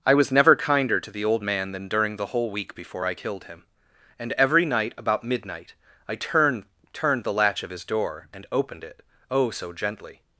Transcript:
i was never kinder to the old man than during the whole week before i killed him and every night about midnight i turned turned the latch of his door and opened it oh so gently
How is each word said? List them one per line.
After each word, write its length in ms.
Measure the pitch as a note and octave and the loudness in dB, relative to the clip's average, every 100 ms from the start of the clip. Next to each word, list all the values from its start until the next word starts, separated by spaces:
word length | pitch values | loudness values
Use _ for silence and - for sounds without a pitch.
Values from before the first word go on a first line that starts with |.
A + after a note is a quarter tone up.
i 120 | - | 4
was 160 | C#3+ C3+ | 4 6
never 240 | C3+ C#3+ | 6 6
kinder 440 | D3+ - C#3+ C3 G2 | 6 4 2 2 -2
to 120 | - | -2
the 140 | G#2 | -2
old 180 | G#2 A2 | 0 0
man 300 | G#2 G2 F#2+ | 0 -2 -2
than 180 | F#2+ F#2+ | -6 -2
during 260 | G#2+ G#2+ G#2+ | 0 0 -2
the 120 | G2+ | -4
whole 220 | B2 A#2 | -2 -2
week 240 | G2+ G2 | -4 -8
before 320 | - F2 F#2 | -14 -12 -4
i 120 | F#2 | -4
killed 320 | F2+ A2+ G2 - | -4 -6 -8 -10
him 180 | F2 _ _ _ _ _ - | -18 _ _ _ _ _ -10
and 140 | A#2 | -6
every 320 | A#2+ C3 D#3+ E3 | 2 4 4 4
night 280 | A#2+ A2 - | 0 -2 -4
about 260 | A2 G#2+ | -2 0
midnight 500 | A#2 B2 G2 E2 F2 - _ _ - | 0 -4 -4 -12 -14 -20 _ _ -10
i 100 | A2+ | -8
turned 480 | - E3 D3 A#2 - _ _ | 0 2 2 0 -10 _ _
turned 320 | - D3+ B2+ | -4 0 0
the 100 | A2 | -2
latch 280 | G2+ G#2 G2 | 2 2 2
of 60 | - | -8
his 140 | F2+ | -10
door 440 | - A2 F#2+ D#2 - | -2 -2 -2 -4 -14
and 140 | F#2+ - | -18 -4
opened 320 | B2+ C#3 E2 | -2 -2 -8
it 180 | D#2+ - _ _ _ | -14 -16 _ _ _
oh 180 | C3+ B2 | 0 0
so 220 | - F2+ | -2 -10
gently 500 | F2 G#2 G#2+ E2+ - _ | -4 -4 -4 -14 -16 _